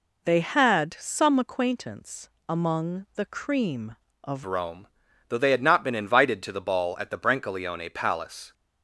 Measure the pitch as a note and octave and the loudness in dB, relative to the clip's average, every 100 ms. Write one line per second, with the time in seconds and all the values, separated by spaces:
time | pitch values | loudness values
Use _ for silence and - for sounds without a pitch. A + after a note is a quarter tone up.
0 | _ _ - E3+ E3+ D4 B3+ F#3 D3+ - | _ _ 2 2 2 4 6 4 0 -6
1 | - - D4+ C4+ A#3+ - B3 B3 - G2+ | -10 2 4 4 0 -2 -2 -2 -8 -14
2 | - - - _ - E3 E3+ D#3+ E3 F3+ | -16 -18 -20 _ -4 -2 0 0 -4 -8
3 | G3 - G3+ - - C#4+ G#3+ B2+ A2 A2+ | -10 -8 -8 -8 -2 -2 0 -4 -8 -14
4 | _ _ - C#3 G2 F#2 E2+ F2 G#2 _ | _ _ -10 -8 -4 -2 -4 -10 -20 _
5 | _ _ _ A#2+ C#3 B2+ C#3+ E3+ C3+ A#2 | _ _ _ 0 2 4 4 4 2 -4
6 | G2+ A#2+ C#3 G2+ G#2 F#2+ F#2+ F#2 F2 F2+ | 4 6 6 0 -6 -6 -2 0 0 -4
7 | G2+ G2 A2+ C3 G#2+ F#2+ F2+ E2+ E2+ - | -8 -2 0 0 -4 -6 -6 -6 -8 -4
8 | A2+ E2+ D#2+ - - _ _ _ | -2 -2 -6 -14 -20 _ _ _